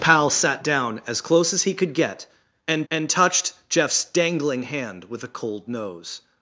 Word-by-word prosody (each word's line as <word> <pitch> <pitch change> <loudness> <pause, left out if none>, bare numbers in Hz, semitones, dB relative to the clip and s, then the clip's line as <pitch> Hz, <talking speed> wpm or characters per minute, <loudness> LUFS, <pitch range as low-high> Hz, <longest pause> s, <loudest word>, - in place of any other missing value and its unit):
Pal 155 -3 +6
sat 135 - +2
down 130 -7 -1
as 120 -1 -3
close 165 +4 +3
as 190 - +3
he 190 +2 -1
could 185 -2 -2
get 165 -1 -2 0.4
and 155 -1 0
and 155 -1 -2
touched 180 0 +4 0.2
Jeff's 170 - +2
dangling 155 -7 -1
hand 125 -9 -8
with 120 +4 -12
a 125 - -13
cold 105 -3 -9
nose. 100 -8 -10
150 Hz, 180 wpm, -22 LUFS, 120-170 Hz, 0.4 s, Pal